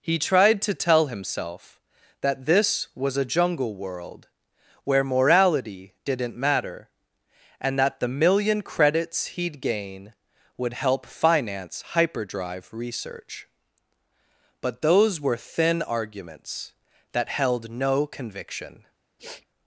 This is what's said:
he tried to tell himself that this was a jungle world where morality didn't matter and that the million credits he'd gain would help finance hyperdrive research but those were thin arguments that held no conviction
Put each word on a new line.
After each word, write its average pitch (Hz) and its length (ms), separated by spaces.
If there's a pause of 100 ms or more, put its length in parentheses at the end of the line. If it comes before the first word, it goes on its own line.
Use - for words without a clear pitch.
he 165 160
tried 196 460
to 208 100
tell 160 340
himself 95 720 (420)
that 135 240
this 185 500
was 131 220
a 139 80
jungle 139 500
world 92 520 (560)
where 135 200
morality 131 880 (120)
didn't 123 300
matter 113 540 (720)
and 135 180
that 135 220
the 123 80
million 196 560
credits 160 640
he'd 160 340
gain 101 520 (440)
would 123 160
help 131 320
finance 110 760 (100)
hyperdrive 98 800
research - 760 (1120)
but 123 220
those 185 400
were 135 160
thin 165 460
arguments 101 920 (400)
that 120 160
held 123 420
no 135 360
conviction 98 800 (800)